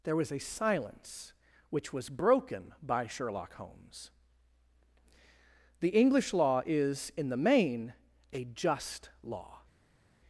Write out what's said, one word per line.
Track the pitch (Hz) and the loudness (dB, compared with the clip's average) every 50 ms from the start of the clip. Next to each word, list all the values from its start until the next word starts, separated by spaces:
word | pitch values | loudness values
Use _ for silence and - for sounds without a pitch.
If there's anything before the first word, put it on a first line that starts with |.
| _ | _
There | 165 156 | 0 0
was | 165 151 - | 0 0 -2
a | 147 135 | -4 -8
silence | - - - - 220 220 202 160 110 98 - - - - - - - - - _ _ _ _ _ _ _ | -8 -10 -8 -2 0 0 0 0 -2 -6 -12 -16 -18 -18 -16 -16 -18 -18 -20 _ _ _ _ _ _ _
which | - 147 - - - | -4 -4 -4 -4 -8
was | 135 120 - | -8 -8 -8
broken | 139 123 170 214 254 269 - - 113 95 87 90 - - | -6 0 4 4 4 4 2 -4 -10 -10 -10 -14 -18 -16
by | 156 131 123 123 123 | -4 -2 -2 -2 -2
Sherlock | 107 - - 131 117 101 95 87 - - | -4 -6 -6 -6 -4 -4 -6 -8 -10 -12
Holmes. | - 101 - 92 95 92 - - - - - _ _ _ _ _ _ _ _ _ _ _ _ _ _ _ _ _ _ _ _ _ _ - - _ _ _ _ _ _ _ _ _ _ | -16 -16 -16 -16 -20 -20 -20 -20 -20 -20 -20 _ _ _ _ _ _ _ _ _ _ _ _ _ _ _ _ _ _ _ _ _ _ -20 -20 _ _ _ _ _ _ _ _ _ _
"The | 165 180 | -2 4
English | 185 220 247 269 262 269 - - - | 6 6 6 8 6 4 2 2 2
law | 180 156 135 131 127 - | 4 4 4 4 2 2
is | - 160 151 143 139 139 135 - - - | 2 2 2 2 2 0 -4 -8 -10 -6
in | - 147 131 | -4 -4 -2
the | 123 | -2
main | 123 151 220 285 262 190 143 120 117 113 117 - _ _ _ _ _ _ _ - | 2 4 6 6 6 4 4 0 -4 -8 -10 -12 _ _ _ _ _ _ _ -10
a | 135 123 | -8 -8
just | 120 117 - - 170 143 - - - - - - - _ _ | -8 -8 0 0 0 0 0 -4 -12 -12 -14 -16 -20 _ _
law. | - 113 117 92 85 - - - - _ _ _ _ _ _ _ _ _ _ _ _ | -12 -10 -10 -10 -12 -16 -20 -20 -20 _ _ _ _ _ _ _ _ _ _ _ _